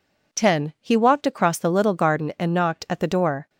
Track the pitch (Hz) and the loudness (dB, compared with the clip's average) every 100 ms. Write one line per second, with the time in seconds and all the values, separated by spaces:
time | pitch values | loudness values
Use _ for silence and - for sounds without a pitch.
0 | _ _ _ - 220 160 151 _ - 226 | _ _ _ 0 2 2 -2 _ 0 2
1 | 233 285 285 - 180 165 175 185 214 175 | 4 2 -2 0 -2 0 0 2 0 0
2 | 160 151 151 - 170 175 175 160 - 175 | 0 0 -4 -4 -2 0 -2 -4 -8 -4
3 | 165 185 175 139 - | -2 0 0 -2 -8